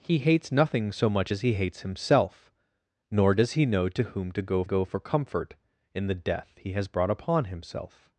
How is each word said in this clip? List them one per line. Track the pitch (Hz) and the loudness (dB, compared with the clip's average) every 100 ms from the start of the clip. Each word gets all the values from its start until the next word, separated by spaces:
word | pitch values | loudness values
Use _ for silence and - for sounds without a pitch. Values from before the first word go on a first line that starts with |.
He | - 165 | 0 0
hates | 139 160 - | 4 2 2
nothing | 131 156 123 107 | 2 2 0 -4
so | - 113 | 0 0
much | 101 95 | 2 0
as | 101 | 0
he | 123 | 0
hates | 101 95 - | 0 -2 -4
himself, | 98 95 - 143 95 - _ _ _ _ _ _ _ | -10 -10 2 2 2 -6 _ _ _ _ _ _ _
nor | 104 98 | 2 4
does | 98 120 | 4 2
he | 151 | 2
know | 139 98 92 | 2 2 0
to | - | -2
whom | 117 98 92 | -4 -4 -6
to | 95 | -6
go | 95 95 | -2 -2
go | 90 95 | 0 -2
for | 92 98 | -2 -6
comfort | - 151 135 170 - - _ _ _ 95 | -2 -4 -2 -6 -6 -14 _ _ _ -6
in | 98 | -4
the | |
death | 90 92 85 - _ | -4 -4 -4 -8 _
he | 98 | -6
has | 98 95 | -6 -4
brought | 90 92 | -2 0
upon | 104 - 165 101 | -2 0 -2 -2
himself. | 90 - - - _ _ | -10 -10 -10 -10 _ _